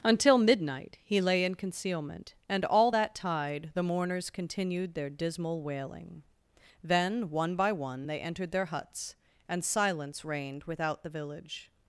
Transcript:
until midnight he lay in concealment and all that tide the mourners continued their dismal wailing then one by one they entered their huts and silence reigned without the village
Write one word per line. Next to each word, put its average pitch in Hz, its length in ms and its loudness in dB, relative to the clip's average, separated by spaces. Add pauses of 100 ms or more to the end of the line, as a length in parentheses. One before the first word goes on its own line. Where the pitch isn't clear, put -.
until 262 340 8
midnight 196 640 2
he 202 180 2
lay 185 220 4
in 185 120 0
concealment 175 760 -6 (160)
and 196 160 0
all 226 260 6
that 214 260 0
tide 156 600 -4
the 180 80 2
mourners 180 480 -2
continued 180 640 -4
their 143 140 -4
dismal 165 540 -4
wailing 143 600 -8 (640)
then 180 460 2
one 165 260 0
by 196 160 2
one 135 360 -4
they 151 140 -4
entered 170 300 -6
their 190 160 0
huts - 480 -8 (340)
and 175 160 -2
silence 170 600 0
reigned 143 400 -6
without 160 380 -4
the 170 60 -10
village 151 600 -10 (180)